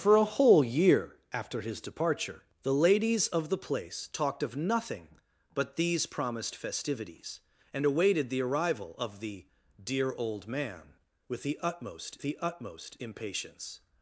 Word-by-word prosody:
For 210 +1 +8
a 215 0 +5
whole 235 - +9
year 145 +10 +4
after - - -4
his - - -6
departure, - - -2 0.2
the 135 +1 +1
ladies 205 +8 +5
of 165 -2 -1
the 190 - +1
place - - -5
talked 140 -1 -1
of 135 -4 -3
nothing 170 - -2 0.4
but 140 0 -2
these 170 -1 +2
promised 115 -2 -4
festivities; 110 - -5 0.3
and 140 - -2
awaited 150 -1 +4
the 130 0 -1
arrival 145 +7 -1
of 110 -5 -5
the 105 -5 -8 0.4
"dear 130 +3 0
old 110 -4 -5
man" 120 - -6 0.3
with 125 -1 -6
the 145 +1 -3
utmost 170 0 -6
the 145 0 -4
utmost 170 - -7
impatience. 110 -5 -7
140 Hz, 145 wpm, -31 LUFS, 120-170 Hz, 0.4 s, whole